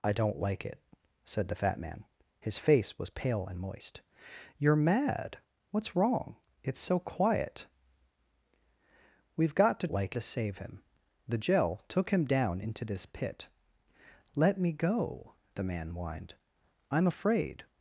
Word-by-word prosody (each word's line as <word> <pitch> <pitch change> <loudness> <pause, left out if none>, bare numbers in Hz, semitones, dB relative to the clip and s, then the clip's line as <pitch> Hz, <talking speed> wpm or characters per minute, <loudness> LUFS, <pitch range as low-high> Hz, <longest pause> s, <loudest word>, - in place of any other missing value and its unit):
"I 105 0 +3
don't 105 -2 0
like 100 -1 -2
it," - - -9 0.4
said - - -1
the - - -3
fat - - 0
man. - - -10 0.3
His 110 -2 -3
face 140 -10 +4
was - - -7
pale 115 -7 -2
and 90 -2 -9
moist. 95 +1 -9 0.6
"You're 150 +1 +6
mad. 175 - +2 0.3
What's 215 -1 -2
wrong? 205 +7 +2 0.3
It's - - -2
so 180 - +4
quiet..." 190 +4 0 1.7
"We've 160 -2 +3
got 205 +6 +5
to 180 - 0
like 100 +4 -2
to 120 - -2
save 110 -4 -1
him. - - -13 0.5
The 115 0 0
Gel 180 - +2
took 185 +2 0
him 190 -6 +4
down 130 -10 +1
into 110 +3 -6
this 100 -4 -3
pit" - - -7 0.9
"Let 190 +7 +5
me 175 -2 +2
go," 170 +9 -2 0.2
the 100 - -4
man 85 -4 -5
whined. 85 -2 -8 0.6
"I'm 160 +6 +4
afraid. 205 +5 +1
140 Hz, 150 wpm, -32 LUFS, -, 1.7 s, You're